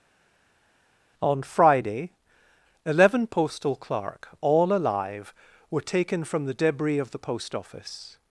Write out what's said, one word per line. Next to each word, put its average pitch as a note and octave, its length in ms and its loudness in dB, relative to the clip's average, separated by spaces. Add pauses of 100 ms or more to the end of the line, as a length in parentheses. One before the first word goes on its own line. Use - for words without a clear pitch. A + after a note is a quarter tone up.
(1200)
On C#3 200 2
Friday C3+ 680 4 (720)
eleven G3 420 4
postal D3+ 480 -2
clerk, - 540 -8 (140)
all D#3+ 300 2
alive, G#2 600 -2 (380)
were D#3+ 100 -2
taken F3+ 440 -4
from D3+ 200 -4
the C3+ 100 -6
debris D3+ 440 0
of C3+ 120 -4
the - 80 -12
Post - 360 -8
Office. - 640 -14 (140)